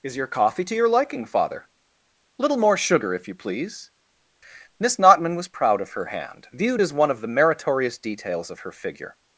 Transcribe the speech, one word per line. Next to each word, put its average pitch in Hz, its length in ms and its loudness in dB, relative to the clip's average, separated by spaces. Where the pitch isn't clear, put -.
"Is 131 120 -10
your 131 120 -4
coffee 120 380 0
to 220 100 -6
your 233 140 2
liking, 254 360 0
Father?" - 420 -2
little 285 200 0
more 214 200 4
sugar, 107 360 0
if 90 140 -6
you 95 80 -12
please." 107 560 -8
Miss 247 180 -2
Notman 175 380 6
was 175 120 -8
proud 107 320 0
of 95 120 -8
her 95 140 -8
hand, - 460 -12
viewed 214 300 -2
as 170 140 0
one 147 180 2
of 113 100 -4
the 113 60 -6
meritorious 135 680 0
details 98 520 -6
of 90 120 -16
her 92 100 -12
figure. - 460 -12